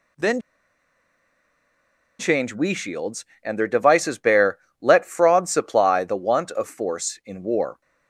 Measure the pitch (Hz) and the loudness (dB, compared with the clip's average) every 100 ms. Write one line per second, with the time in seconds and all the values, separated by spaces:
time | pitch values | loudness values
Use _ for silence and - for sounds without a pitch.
0 | _ _ 180 247 - _ _ _ _ _ | _ _ -2 -2 -8 _ _ _ _ _
1 | _ _ _ _ _ _ _ _ _ _ | _ _ _ _ _ _ _ _ _ _
2 | _ - - 147 123 110 180 196 101 80 | _ -8 -2 0 -2 -4 -4 -4 -8 -8
3 | 90 - - _ 110 107 110 120 131 165 | -8 -10 -18 _ -8 -4 0 2 4 4
4 | 160 117 113 107 98 - _ _ 120 175 | 0 -2 2 4 2 -2 _ _ 4 4
5 | - - 170 180 175 156 - 113 95 92 | 2 2 4 4 0 -6 0 2 2 2
6 | 92 101 92 127 175 - 110 - 101 85 | -2 -4 -2 -2 -2 -8 -8 -8 -8 -6
7 | - - - 95 95 113 73 53 _ _ | -10 -12 -18 -12 -6 -4 -4 -8 _ _